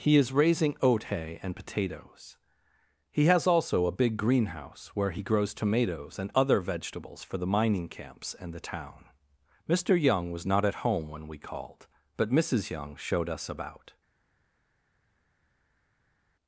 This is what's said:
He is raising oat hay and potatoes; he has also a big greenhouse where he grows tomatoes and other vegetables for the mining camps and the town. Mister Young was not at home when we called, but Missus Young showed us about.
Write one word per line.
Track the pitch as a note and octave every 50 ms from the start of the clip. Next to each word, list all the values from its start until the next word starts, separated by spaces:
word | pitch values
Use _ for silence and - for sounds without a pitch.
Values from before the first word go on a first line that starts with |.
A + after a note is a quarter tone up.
He | - D3+ D3+
is | D3 C3 B2 C3
raising | C#3 D3+ E3 E3+ E3 E3 D3 C#3 -
oat | - C3 A#2+ G#2 - - G#2
hay | F2 E2 D#2+ E2 - -
and | F#2 F2
potatoes; | - - - - G#2+ G2 F2+ E2 - - - - - - - - _ _ _ _ _ _ _ _ _ _ _ _ _ _ _
he | _ - D3
has | E3 F3+ F3 - F#3
also | F3 E3+ - - - F#2 F2+
a | F2 F2+ -
big | B2+ A#2+ A2+
greenhouse | G#2 G#2+ A2+ C3 C3 A2 G2 E2+ E2+ C2+ C2+ - - - - -
where | G2+ G2+ G2
he | E2+ A2 G2
grows | - A2 G#2 G#2 G2+
tomatoes | - - A2+ G#2 G#2+ A#2+ B2 F#2+ E2+ D2 D2 - - -
and | G2 G2+
other | - C3 C3+ C3+ B2+ G2+
vegetables | F2+ G2 F2 E2+ - - - F2 - - - - -
for | - -
the | F2+ F2+ F#2
mining | G2+ G#2+ A2+ A2+ G#2 F#2 E2+ E2
camps | - - D#2 C2 B1 - - -
and | - - F2+ E2+ E2
the | -
town. | - - - E2 D2 C2+ - - - - _ _ _ _ _ _ _ _ _ _ _
Mister | - E3+ F#3 - - F#3+
Young | F3 D3+ C3 G#2 F2+ F2 F2
was | E2+ E2+ F2
not | G2 G2 G2+ G2+
at | G2+ - - -
home | B2 - E2+ D#2 D2+
when | D2+ D2+ D#2
we | D#2 D#2+
called, | C#2+ - - - C#2+ C2 - - _ - _ _ _ _ _ _
but | - A2+ G#2+
Missus | B2 D#3 D#3+ - C3+ A2 F#2 -
Young | - D#2 D2 D2 D2
showed | - - - F#2+ F2 E2 E2+
us | D#2+ D2+ - -
about. | D2+ D2 D2 D2 - - _ - _ _ _ _ _ _ _ _ _ _ _ _ _ _ _ _ _ _ _ _ _ _ _ _ _ _ _ _ _ _ _ _ _ _ _ _ _ _ _ _ _ _ _ _ _ _ _ _ _ _ _